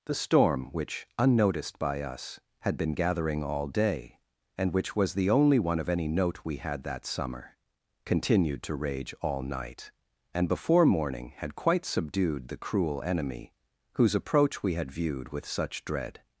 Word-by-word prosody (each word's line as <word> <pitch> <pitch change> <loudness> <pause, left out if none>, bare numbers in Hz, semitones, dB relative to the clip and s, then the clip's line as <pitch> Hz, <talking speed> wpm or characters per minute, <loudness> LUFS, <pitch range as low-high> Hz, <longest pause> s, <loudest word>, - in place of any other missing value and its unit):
The - - -2
storm 65 +1 +4
which, - - -5
unnoticed 115 -8 +3
by 70 0 -2
us, 65 -3 -8 0.2
had - - 0
been 80 -1 -2
gathering 85 -4 0
all 70 0 -3
day, 105 - -1 0.4
and 95 -1 0
which 95 0 -1
was 100 -3 +2
the 95 0 +1
only 140 +3 +6
one 85 -5 +1
of 80 - -3
any 85 -3 0
note 90 +2 0
we 75 -3 -4
had 75 -2 -5
that - - -6
summer, 65 -1 -5 0.5
continued 80 -7 +2
to 80 - -4
rage 70 -3 -4
all 70 -2 -2
night, 65 -1 -7 0.4
and 90 0 +1
before 170 -1 +5
morning 65 -6 0
had - - -7
quite - - +2
subdued 80 -5 -1
the - - -8
cruel 80 -8 -1
enemy, 75 -9 -3 0.4
whose - - +4
approach 145 -1 +2
we 95 -3 +1
had 80 -5 -4
viewed 75 -4 -4
with 75 0 -7
such - - -4
dread. - - -5
80 Hz, 170 wpm, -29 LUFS, 70-95 Hz, 0.5 s, only